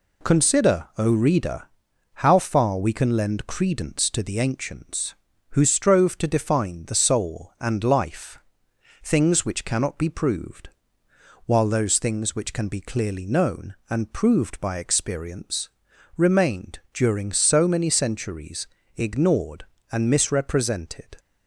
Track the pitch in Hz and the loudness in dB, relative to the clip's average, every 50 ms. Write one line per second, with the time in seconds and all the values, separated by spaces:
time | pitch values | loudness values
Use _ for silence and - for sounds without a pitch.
0 | _ _ _ _ - - 170 160 - - - 285 240 165 98 85 - _ _ - | _ _ _ _ 0 2 4 4 4 4 2 4 4 4 2 2 -6 _ _ 0
1 | 110 117 117 107 113 143 180 165 - 76 62 - - _ _ _ _ _ _ _ | 2 2 2 4 4 4 2 2 0 -2 -8 -8 -14 _ _ _ _ _ _ _
2 | _ _ _ - - 139 175 185 - - - 147 120 104 95 95 95 110 110 - | _ _ _ 2 4 6 6 6 4 2 2 2 2 2 0 0 0 0 0 2
3 | 139 120 120 110 107 104 104 101 - - - - 185 190 165 - 87 - - - | 0 2 2 0 0 0 -2 -4 -6 -10 -4 -2 -2 -2 -2 -4 -6 -8 -4 -4
4 | - - - 107 101 104 98 110 123 135 127 - - - - 64 58 _ - - | -4 -2 -2 -4 -6 -4 -2 -2 -2 -2 -2 -6 -10 -12 -12 -14 -16 _ -8 -8
5 | - - - _ _ _ _ _ _ _ - 139 147 139 - - - 202 190 185 | -8 -8 -10 _ _ _ _ _ _ _ 2 2 4 4 2 2 4 6 6 6
6 | 185 175 - _ 175 151 160 147 - - 160 135 110 92 87 85 82 - 107 - | 6 2 0 _ -2 0 0 -2 0 2 0 0 0 -2 -6 -12 -10 -6 -2 0
7 | - - 135 117 95 85 80 - - - _ _ 123 117 113 101 101 123 135 131 | 2 2 2 2 0 -2 -6 -10 -14 -18 _ _ -4 -2 -2 0 2 2 2 2
8 | 92 78 - - - - - - _ _ _ _ _ _ _ _ _ _ _ _ | 0 -4 -8 -16 -18 -18 -20 -20 _ _ _ _ _ _ _ _ _ _ _ _
9 | - - - 151 151 165 175 160 - 110 - - - - 117 113 131 143 - - | -4 0 2 4 4 4 2 2 0 -2 -6 -6 -6 -2 -2 -2 -2 -2 -2 -4
10 | 151 165 - - 160 139 104 78 - - - - - - _ _ _ _ _ _ | -4 -4 -2 -2 -2 -2 -2 -2 -6 -12 -14 -18 -20 -20 _ _ _ _ _ _
11 | _ _ _ _ _ - - _ - - 120 113 110 104 110 110 107 95 - - | _ _ _ _ _ -20 -20 _ -2 2 2 4 4 2 2 0 0 0 0 0
12 | - 117 110 107 110 104 - 110 - - - - 110 98 - 98 - - - 123 | 0 -2 -2 -2 -4 -4 -6 -6 -8 -6 -4 -4 -4 -4 -6 -8 -10 -6 -4 -2
13 | 110 104 98 92 95 95 120 170 180 120 87 - - 95 - _ _ _ 120 113 | -2 -2 -4 -6 -4 -2 0 2 2 0 -2 -6 -12 -14 -16 _ _ _ -4 -4
14 | 110 - - - - 233 240 180 113 - - - - 98 92 90 87 - - - | -4 -4 -4 0 2 4 4 2 0 -2 -6 -8 -6 -6 -6 -6 -4 -2 -4 -2
15 | - - 92 - 85 87 87 98 - _ - - - _ _ _ _ _ _ _ | -2 -4 -8 -6 -8 -10 -12 -12 -10 _ -10 -10 -10 _ _ _ _ _ _ _
16 | - _ - - 170 180 185 196 185 147 104 90 92 - - - _ _ _ - | -20 _ -2 2 2 4 4 4 2 2 -2 -6 -10 -14 -16 -18 _ _ _ 0
17 | 127 117 107 104 101 101 98 - - - - 151 170 180 175 170 170 160 - - | 2 2 2 0 -4 -4 -2 0 2 4 4 4 4 2 2 0 0 0 0 0
18 | 143 117 110 - - 107 87 78 76 78 87 - - - _ _ _ _ _ - | 0 -2 -4 -4 -6 -10 -10 -10 -12 -12 -12 -12 -12 -14 _ _ _ _ _ -4
19 | 117 107 107 123 160 185 160 107 87 78 76 - - _ _ _ _ _ - 113 | -4 -2 0 2 2 4 4 2 0 -6 -12 -16 -18 _ _ _ _ _ -2 0
20 | 113 117 139 147 - - 143 139 139 - - 139 110 113 110 92 80 - - - | 2 2 2 2 2 2 0 -2 -2 0 -2 -2 0 0 -4 -6 -6 -12 -14 -16
21 | - _ - - _ _ _ _ _ | -16 _ -20 -20 _ _ _ _ _